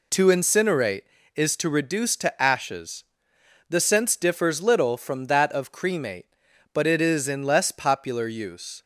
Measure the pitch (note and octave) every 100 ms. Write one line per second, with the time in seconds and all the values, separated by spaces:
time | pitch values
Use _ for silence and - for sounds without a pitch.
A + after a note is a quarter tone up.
0 | _ - F#3+ F3+ E3+ G#3 A3 D3+ A2+ G2
1 | _ _ _ - D3+ - E3+ D3 C3 G3
2 | A#3 - D#3 - C3 B2+ - F2+ E2+ -
3 | _ _ _ _ _ _ _ F3 - G#3
4 | A#3 - F3 E3+ E3+ D3+ G3+ A3+ B2+ A#2+
5 | - C3 C3 C#3+ D3 C#3+ C3 - F#3 F3
6 | A#2+ F2+ - _ _ _ _ D3+ D3+ E3
7 | E3 D#3 C3+ C#3 C#3 D#3 F#3+ - C#3+ C3+
8 | C3 A#2+ A2+ A2+ G2+ E2+ - -